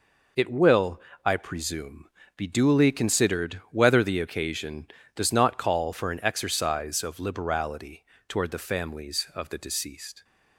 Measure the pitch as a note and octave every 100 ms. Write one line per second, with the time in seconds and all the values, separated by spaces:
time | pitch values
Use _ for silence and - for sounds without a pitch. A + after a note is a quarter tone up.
0 | _ _ _ - B2 B2 E3+ A2+ F#2 F2
1 | - - G2+ F#2+ - F2 D#2+ D#2+ C#2 D2
2 | - _ - - F#2+ A#2+ C3+ C#3+ C#3+ C3+
3 | A2+ - G#2+ F2+ E2+ F#2+ - A2 A#2+ B2+
4 | G2 F#2 E2 F2+ D#2+ D#2 D2+ D2+ D#2+ -
5 | _ - G2+ A#2 B2 - - E2+ E2 -
6 | F#2 E2+ G#2+ - F#2+ - E2 D2+ D2+ D2
7 | E2+ D#2+ G2 F#2 E2+ D#2+ D2+ D2 C#2+ -
8 | _ _ _ G#2 F2 E2 - F#2+ E2 D2+
9 | C#2+ D2 - - E2+ D2+ C#2 - D2+ C#2
10 | - - _ _ _